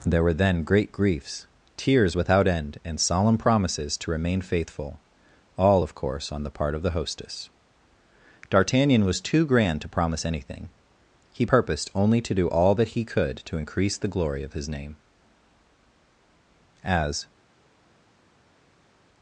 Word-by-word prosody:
There 85 -1 +3
were 85 0 +3
then 90 0 +1
great 100 +5 +2
griefs, 95 -8 -2 0.3
tears 110 -11 +3
without 95 +2 +3
end 80 -5 -2
and 80 -2 -8
solemn 105 +6 +3
promises 95 -10 +1
to 85 - -6
remain 85 +4 -2
faithful, 90 -2 -6 0.6
all 95 -2 +5
of 75 - -5
course - - -6
on 75 0 -7
the 70 - -8
part 75 0 -3
of 75 - -7
the 95 - 0
hostess. 80 -4 -7 1.0
D'Artagnan 125 +3 +4
was 90 -1 0
too 160 +1 +2
grand 110 - +2
to - - -11
promise 80 -1 -2
anything; 80 -5 -8 0.6
he - - -1
purposed - - +1
only 105 +4 +3
to - - -4
do 90 -3 +1
all 90 +5 +4
that 115 +1 -1
he 115 - -1
could - - -2
to 80 - -6
increase 95 +6 -2
the 105 - -4
glory 75 -7 -3
of - - -12
his 75 -1 -7
name. 75 0 -10 1.9
As 80 -6 -2
90 Hz, 145 wpm, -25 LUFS, 80-100 Hz, 1.9 s, all